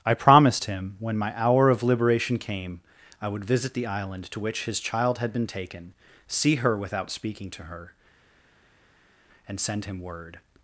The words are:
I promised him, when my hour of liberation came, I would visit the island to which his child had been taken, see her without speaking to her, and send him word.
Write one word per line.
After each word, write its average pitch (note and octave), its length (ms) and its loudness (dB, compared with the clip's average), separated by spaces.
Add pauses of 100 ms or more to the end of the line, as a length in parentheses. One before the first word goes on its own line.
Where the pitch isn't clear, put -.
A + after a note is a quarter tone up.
I A#2 120 4
promised C#3 500 8
him, F#2+ 340 -8
when A2 180 -4
my G#2 200 -2
hour B2+ 320 4
of A#2+ 140 2
liberation A#2 560 2
came, F#2 420 -8 (400)
I G#2+ 60 -6
would G2+ 180 -6
visit B2 300 0
the B2 100 -2
island G2 460 -6
to - 80 -8
which G#2+ 260 -4
his A2 140 -4
child A#2+ 400 0
had A2+ 160 -4
been A#2+ 120 -2
taken, F2+ 460 -12 (340)
see - 300 0
her A#2 220 2
without G2 340 -6
speaking G2+ 400 -8
to F2 120 -16
her, E2+ 300 -14 (1500)
and G2+ 140 -8
send G#2 240 -4
him F#2+ 160 -10
word. E2+ 400 -14 (240)